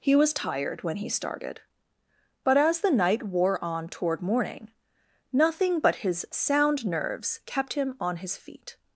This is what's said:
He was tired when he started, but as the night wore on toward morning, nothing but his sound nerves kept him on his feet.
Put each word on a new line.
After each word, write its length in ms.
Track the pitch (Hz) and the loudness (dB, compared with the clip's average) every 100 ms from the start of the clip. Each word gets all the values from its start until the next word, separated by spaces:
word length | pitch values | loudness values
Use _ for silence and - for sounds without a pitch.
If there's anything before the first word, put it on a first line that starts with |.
He 140 | - | 6
was 180 | 285 294 | 4 4
tired 500 | - 185 139 139 - | 0 -4 -2 -4 -4
when 140 | 170 202 | -4 -2
he 120 | 208 | -4
started, 520 | - - - 64 - _ _ _ _ _ _ _ _ | -4 -6 -6 -8 -10 _ _ _ _ _ _ _ _
but 140 | - 269 | 2 4
as 240 | 311 330 | 4 2
the 80 | 392 | 2
night 320 | 254 180 220 | 4 4 2
wore 420 | 214 180 185 196 | 0 2 2 0
on 240 | 170 165 165 | -2 -4 -6
toward 320 | - 170 160 | -4 -2 -2
morning, 500 | 175 240 196 - - _ _ _ _ _ _ | 0 0 -2 -6 -16 _ _ _ _ _ _
nothing 480 | 254 320 320 370 349 | 2 2 2 0 4
but 180 | 180 - | 2 2
his 280 | 196 170 - | -2 -2 -6
sound 540 | - - 285 294 285 | -6 0 2 2 0
nerves 540 | 220 165 - 95 - - | -2 -2 -2 -4 -6 -8
kept 280 | - - 269 | -6 -6 -4
him 220 | 294 269 262 | -4 -4 -4
on 180 | 180 170 | -4 -4
his 180 | 180 | -8
feet. 420 | - - - - - _ | -10 -12 -16 -18 -20 _